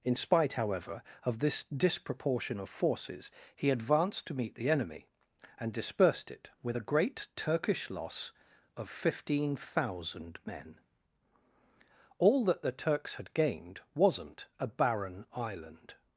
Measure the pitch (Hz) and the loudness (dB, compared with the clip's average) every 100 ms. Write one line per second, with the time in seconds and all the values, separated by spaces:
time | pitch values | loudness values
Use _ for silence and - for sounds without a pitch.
0 | 127 123 - 170 147 - 107 92 - 85 | 2 0 4 4 4 0 0 -2 -4 -12
1 | - - - 113 147 - - 139 180 - | -12 -4 -4 0 0 -2 -6 2 2 2
2 | - 131 143 123 - 104 95 - 170 113 | -6 -4 -2 -2 -2 -6 -6 0 0 0
3 | - 90 - - - - 139 127 113 151 | -4 -12 -14 -20 -20 -2 0 0 2 2
4 | 185 - - 135 110 - 123 156 92 76 | 2 -4 -6 -4 -4 -2 0 0 0 -6
5 | _ _ _ _ - - 113 110 - - | _ _ _ _ -20 -8 -6 -4 -6 4
6 | 180 - - - - _ 120 120 107 147 | 4 4 -10 -16 -16 _ -4 -4 0 2
7 | 226 - - - - 165 190 185 - 92 | 2 -4 -14 -6 0 0 0 -2 -4 -8
8 | 82 - - _ _ _ _ - 107 - | -8 -8 -12 _ _ _ _ -12 -10 0
9 | 170 - - 147 147 139 - - 123 90 | 0 0 -2 0 2 -2 -2 0 0 -4
10 | 87 87 82 87 - 80 73 - _ _ | -8 -8 -12 -12 -10 -10 -12 -20 _ _
11 | _ _ _ _ _ _ _ _ _ _ | _ _ _ _ _ _ _ _ _ _
12 | _ _ 185 269 208 147 135 127 - 147 | _ _ 6 6 4 2 0 0 0 0
13 | - - 95 - 151 95 87 95 _ 143 | -2 -10 -4 2 2 0 -10 -16 _ 4
14 | 190 - 76 - - _ 123 - 131 110 | 4 4 -8 -14 -18 _ -8 0 2 2
15 | 95 92 113 123 113 92 76 80 - - | -4 -8 -8 -6 -6 -6 -12 -16 -20 -20
16 | _ | _